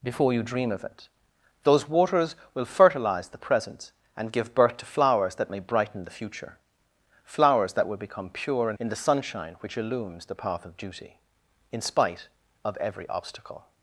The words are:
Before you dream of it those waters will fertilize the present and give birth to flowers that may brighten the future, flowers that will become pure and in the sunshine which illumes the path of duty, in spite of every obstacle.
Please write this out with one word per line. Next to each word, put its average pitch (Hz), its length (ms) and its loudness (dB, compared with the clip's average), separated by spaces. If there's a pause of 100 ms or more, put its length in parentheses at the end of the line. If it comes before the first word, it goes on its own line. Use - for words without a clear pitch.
Before 127 300 0
you 117 80 0
dream 120 300 -4
of 95 120 -6
it - 260 -16 (540)
those 143 240 6
waters 170 480 0 (200)
will 127 100 -2
fertilize 113 640 4
the - 100 -18
present - 540 -2 (260)
and 110 140 -6
give 113 240 -4
birth 120 220 6
to - 80 -14
flowers 120 500 2
that - 160 -4
may 98 80 -8
brighten 104 460 -2
the - 120 -18
future, - 400 -12 (680)
flowers 131 500 4
that - 140 2
will 104 100 -6
become 98 340 -10
pure 120 400 -2
and 104 80 -8
in 117 100 -4
the 107 60 -4
sunshine 107 640 -2
which - 180 -10
illumes 110 480 -6
the 98 100 -10
path 90 300 -6
of 85 120 -16
duty, - 420 -14 (520)
in 117 100 -6
spite 95 480 -2 (360)
of 104 120 -4
every 98 300 -6
obstacle. - 640 -10 (140)